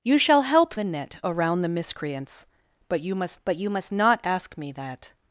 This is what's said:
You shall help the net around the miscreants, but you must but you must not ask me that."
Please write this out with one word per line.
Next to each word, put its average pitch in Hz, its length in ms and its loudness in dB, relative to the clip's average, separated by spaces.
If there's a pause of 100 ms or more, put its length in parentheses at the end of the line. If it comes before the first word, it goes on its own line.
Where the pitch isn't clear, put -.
You 269 140 4
shall 285 240 6
help 311 380 2
the 208 80 -4
net 151 400 -6
around 170 380 0
the 170 80 0
miscreants, 147 760 -6 (420)
but 170 120 -2
you 185 140 -4
must 185 300 -4
but 185 120 0
you 196 140 -4
must 196 220 -4
not 208 320 2
ask 180 340 -4
me 143 160 -10
that." 135 400 -12 (180)